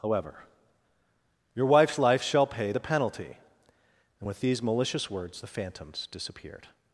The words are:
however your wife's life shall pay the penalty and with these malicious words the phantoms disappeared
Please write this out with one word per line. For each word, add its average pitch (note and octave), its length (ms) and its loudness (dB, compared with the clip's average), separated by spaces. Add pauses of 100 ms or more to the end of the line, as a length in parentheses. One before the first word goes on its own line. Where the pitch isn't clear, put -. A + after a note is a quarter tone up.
however G2 440 -4 (1080)
your B2+ 100 2
wife's D3+ 340 6
life B2+ 240 4
shall C#3 240 4
pay G#2 240 -4
the G#2 120 -2
penalty G#2+ 580 -4 (840)
and G#2+ 80 -6
with G2+ 140 -6
these B2+ 200 0
malicious A#2+ 480 -2
words F2+ 320 -8
the - 80 -14
phantoms F2+ 600 -10
disappeared - 600 -14 (260)